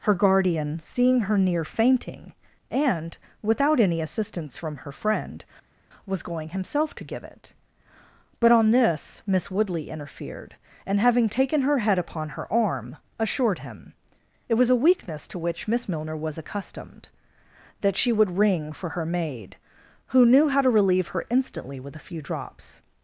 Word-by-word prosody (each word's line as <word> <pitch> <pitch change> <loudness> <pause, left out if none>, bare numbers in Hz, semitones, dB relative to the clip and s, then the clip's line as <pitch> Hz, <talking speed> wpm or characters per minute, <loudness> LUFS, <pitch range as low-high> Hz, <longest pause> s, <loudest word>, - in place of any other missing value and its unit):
Her 210 -2 +3
guardian 175 -5 +2
seeing 245 +9 +2
her 210 0 0
near 180 -4 +2
fainting, 240 +9 0 0.4
and 175 - 0 0.3
without 280 +7 +3
any 170 -7 +3
assistance 160 - -5
from 155 -3 -6
her 140 +2 -11
friend, 215 +9 -3 0.6
was 190 -2 -3
going 160 -2 -6
himself 240 - -2
to - - -7
give - - -9
it; - - -15 0.9
but 235 0 +6
on 225 -2 +6
this, 230 - +1
Miss 190 -2 0
Woodley 185 -5 -2
interfered, 150 -2 -9 0.3
and 200 +1 +1
having 240 0 +4
taken 265 +6 +1
her 285 0 +2
head 210 -3 +2
upon 155 -4 -5
her - - -5
arm, 225 -3 -1 0.2
assured 225 -2 0
him, - - -13 0.5
"It 230 - +2
was 250 +2 +4
a 255 +3 +3
weakness 170 - +1
to 180 - -7
which 170 0 -3
Miss 235 +2 -1
Milner 155 -3 -4
was 155 0 -5
accustomed: 195 +5 -8 0.7
that 200 -2 +1
she 240 +3 +3
would 210 -5 +2
ring 180 -8 +2
for 175 +2 -6
her 165 -1 -4
maid, 155 - -4 0.5
who 255 -1 +6
knew 270 +6 +6
how 275 0 +3
to 260 - +4
relieve 185 -6 +3
her - - -4
instantly 235 - -2
with 140 +3 -11
a 155 - -13
few 165 -3 -7
drops." - - -8
195 Hz, 165 wpm, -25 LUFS, 165-235 Hz, 0.9 s, but